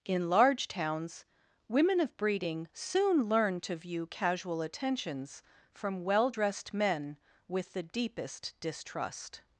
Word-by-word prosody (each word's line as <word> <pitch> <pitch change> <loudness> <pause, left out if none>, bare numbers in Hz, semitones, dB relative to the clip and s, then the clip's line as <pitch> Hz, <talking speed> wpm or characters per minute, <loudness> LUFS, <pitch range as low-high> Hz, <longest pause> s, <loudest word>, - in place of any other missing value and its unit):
In 180 -2 0
large 245 +8 +7
towns 160 0 -4 0.4
women 325 - +5
of 310 -7 0
breeding 180 -6 -1
soon 370 -5 +3
learn 215 -5 +3
to 180 - -4
view 170 0 -6
casual 175 -2 -1
attentions 160 - -4 0.3
from 195 -4 -5
well 210 +7 +4
dressed 210 -6 -2
men 165 -8 0 0.3
with 185 0 -3
the 185 - -4
deepest 230 +8 -5
distrust. - - -7
190 Hz, 125 wpm, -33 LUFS, 170-230 Hz, 0.4 s, large